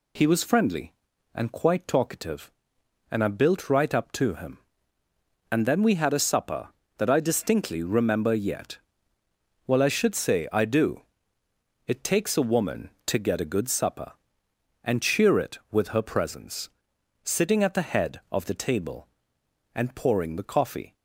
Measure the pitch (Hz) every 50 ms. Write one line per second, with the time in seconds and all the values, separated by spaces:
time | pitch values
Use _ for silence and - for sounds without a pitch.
0 | _ _ _ - 147 151 175 170 - - - 233 196 107 87 71 - - _ _
1 | _ _ _ _ _ _ _ - 117 113 - - - 160 175 185 _ - - 135
2 | 120 - - - - 85 76 69 - - _ _ _ _ _ _ _ _ _ _
3 | _ _ - 113 110 104 101 101 131 156 190 185 - - 139 135 151 147 - 120
4 | - _ - - 139 113 80 - 87 69 64 - _ _ _ _ _ _ _ _
5 | _ _ _ _ _ _ _ _ _ _ 113 113 110 123 143 185 214 226 202 165
6 | 156 143 139 143 - - - 120 - - 76 65 - - _ _ _ _ _ -
7 | 107 113 135 160 151 160 160 - - - 220 214 - - 85 82 85 87 101 117
8 | 117 113 110 107 107 113 113 110 101 98 76 - - - - - _ _ _ _
9 | _ _ _ _ _ _ _ _ _ _ _ _ _ - 131 127 135 139 - -
10 | - 226 - - - - 107 87 78 - - 107 110 110 120 156 147 87 64 -
11 | _ _ _ _ _ _ _ _ _ _ _ _ _ _ _ _ _ - 127 -
12 | _ - 190 214 208 - - 165 135 113 117 120 104 82 62 57 57 - _ _
13 | _ - - 113 98 104 90 82 87 76 87 98 120 131 - - - 92 - -
14 | - - - _ _ _ _ _ _ _ _ _ _ _ _ _ - 117 120 117
15 | - - - - 214 202 151 98 78 - - - _ _ - 107 98 - - 110
16 | 107 - - 104 85 76 - 64 50 - - - - - _ _ _ _ _ _
17 | _ _ _ _ _ - - - 170 165 220 214 202 185 - 190 175 - - 110
18 | 85 76 - - _ _ - 98 - - 98 - - - 131 104 85 71 64 60
19 | - _ _ _ _ _ _ _ _ _ _ _ _ _ _ - 120 127 - -
20 | - 135 110 95 82 80 80 90 101 - - 151 135 - - 69 50 - _ _